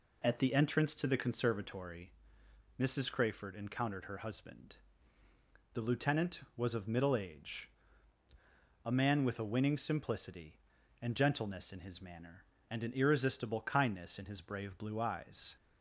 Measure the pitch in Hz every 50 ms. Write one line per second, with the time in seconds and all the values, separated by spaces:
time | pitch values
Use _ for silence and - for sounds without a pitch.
0 | _ _ _ _ - 123 120 - 135 131 131 135 151 - - 160 156 147 - -
1 | - 135 135 123 - 123 113 - - 120 110 101 101 - - 95 90 87 85 85
2 | 87 - - - - - - - - - - - - _ - - 127 131 - 143
3 | 127 - - - 123 110 104 - - 98 - 104 104 101 - - 120 113 98 95
4 | 87 - 101 95 - 110 101 - - - - - - - - - - - _ _
5 | _ _ _ _ - - - _ _ _ _ - _ _ _ 127 110 117 123 123
6 | - 143 147 156 175 180 - - - - _ - 120 120 104 113 101 110 110 123
7 | 135 143 135 110 98 87 78 73 80 - - - - - _ _ _ _ - _
8 | _ _ _ _ _ _ - - _ _ _ _ _ _ _ _ _ 117 123 131
9 | 135 139 143 147 135 123 110 - 110 101 110 127 135 143 147 143 - - 151 156
10 | - - 113 95 - - 90 90 80 78 - _ _ _ _ _ _ _ _ _
11 | 123 120 113 - 139 143 139 - 113 101 98 90 - - 98 92 87 98 90 -
12 | 95 87 87 82 87 85 82 82 - _ _ _ _ _ 113 113 113 117 127 135
13 | 131 143 139 127 120 131 - - 123 110 113 110 - - - 143 139 120 101 90
14 | 87 85 - - 95 90 104 95 - - 104 98 101 101 92 - 107 107 107 110
15 | 113 113 95 82 - - - - - - - _ _ _ _ _